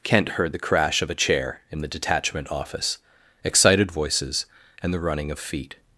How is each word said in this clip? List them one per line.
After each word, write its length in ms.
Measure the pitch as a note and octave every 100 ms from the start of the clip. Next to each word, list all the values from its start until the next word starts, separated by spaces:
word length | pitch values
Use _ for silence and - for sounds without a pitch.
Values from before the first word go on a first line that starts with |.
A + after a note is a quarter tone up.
Kent 260 | - A2 -
heard 240 | - E2+
the 80 | E2
crash 440 | - F2 D#2 -
of 80 | -
a 40 |
chair 460 | F2 - D2+ C2 - _
in 100 | E2
the 60 | D2
detachment 640 | G#2+ - D#2+ - D#2 C#2
office, 480 | D2 - - - - _ _ _ _
excited 480 | - - G#2 G2 G2
voices, 540 | D#2 D2 - C2+ - - - _ -
and 120 | F2
the 80 | F2
running 300 | E2 D2+ D2
of 80 | D2
feet. 380 | - D2+ C2+ - _